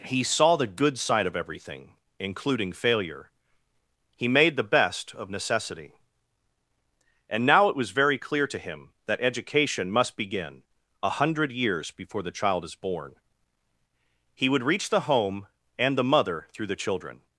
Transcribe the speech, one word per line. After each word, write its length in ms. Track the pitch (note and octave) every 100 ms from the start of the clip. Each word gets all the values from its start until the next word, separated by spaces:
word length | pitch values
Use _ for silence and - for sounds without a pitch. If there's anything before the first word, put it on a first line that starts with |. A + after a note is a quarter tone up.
He 180 | - C3
saw 320 | B2 - D#3+
the 120 | E3+ A#2+
good 300 | F2+ D3 B2+
side 300 | - A2+ F#2
of 80 |
everything, 560 | E2+ E2 D2+ - C#2 C2+ _ _ _
including 540 | G2 F#2+ C#3+ B2 F#2+
failure. 560 | F2 A#2+ A2+ E2+ C#2 - _ _ _ _ _ _ _ _
He 120 | _ A#2+
made 300 | C3+ E3 C3
the 60 |
best 500 | G#2+ D3 F#2+ - -
of 140 | B2+ G2
necessity. 640 | G2 - A2+ - D#2+ D2 _ _ _ _ _ _ _ _ _ _ _ _ _ _
And 160 | A2
now 240 | B2+ E3+ G3+
it 60 |
was 160 | C#3 G#2+
very 260 | A2 C#3+ C3+
clear 320 | - D3 C#3+
to 100 | F#2
him 320 | F#2+ D2+ C#2 _ -
that 140 | G#2+
education 680 | B2 A#2+ - D3 C#3+ - F#2
must 260 | A2+ B2 -
begin 460 | G#2 G2 D#2 C2+ _ _ _ _
"a 80 | G2
hundred 420 | - D3+ D#3 D3+
years 380 | B2 A#2+ E2+ -
before 320 | - F#2 G#2
the 100 | F2
child 320 | - G2+ F2+
is 120 | D#2+ -
born." 400 | F#2+ F2 C#2 - _ _ _ _ _ _ _ _ _ _ _
He 140 | _ C3
would 160 | C#3
reach 240 | B2 G3+ -
the 140 | G#3
home 460 | D3+ C3 G2 G2 G2 _ _ -
and 200 | B2+ C3
the 120 | B2+
mother 380 | D3 F#2+ E2 -
through 140 | - G#2
the 120 | G2
children. 400 | - F#2+ D#2 B1+ _